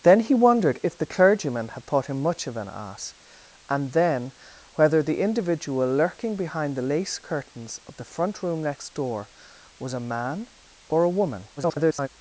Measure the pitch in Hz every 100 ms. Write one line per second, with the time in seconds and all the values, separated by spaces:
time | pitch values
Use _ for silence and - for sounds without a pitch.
0 | 175 208 220 254 240 240 160 123 175 -
1 | 156 - 185 208 143 120 113 - - 143
2 | - 135 151 170 - 113 101 98 104 101
3 | - - - - - - - 143 139 156
4 | 175 131 123 - - - - - 156 160
5 | 151 - 202 226 175 165 - 131 127 135
6 | 175 - 226 202 165 160 147 135 127 151
7 | 190 - - 156 - 120 113 - - -
8 | 123 - 180 202 180 165 151 139 - -
9 | 131 107 104 - - - - - 131 123
10 | 120 120 123 170 240 - - - _ 160
11 | 175 185 185 101 107 - 165 147 160 -
12 | 135 -